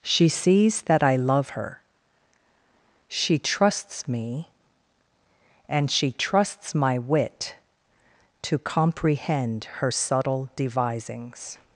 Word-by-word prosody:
She 170 -1 +5
sees 200 +8 +4
that 155 -2 +3
I 135 -2 +5
love 135 +2 +1
her. - - -9 1.3
She 160 -3 +1
trusts 200 0 0
me. 120 +5 -6 1.2
And 145 -2 0
she 140 -2 +2
trusts 200 - 0
my 135 -5 +1
wit 140 +5 -2 0.9
to - - -1
comprehend 150 -7 -1
her 130 -2 0
subtle 130 +1 -1
devisings. 120 -2 -5
140 Hz, 95 wpm, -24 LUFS, 125-160 Hz, 1.3 s, She